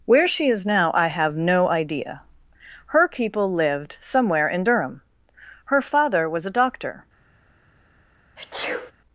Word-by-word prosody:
Where 265 +10 +6
she 345 -6 +2
is 215 -5 -1
now 200 -5 +3
I 170 - +4
have 155 -2 -1
no 180 +3 +2
idea. 160 -3 -4 0.6
Her 325 +4 +5
people 215 - -3
lived 145 -3 -2
somewhere 170 - +1
in 180 +1 -3
Durham. 240 +2 0 0.6
Her 280 0 +2
father 290 - +1
was 170 +3 -4
a 195 - -8
doctor." 250 +1 -1
190 Hz, 125 wpm, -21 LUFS, 165-255 Hz, 0.6 s, Where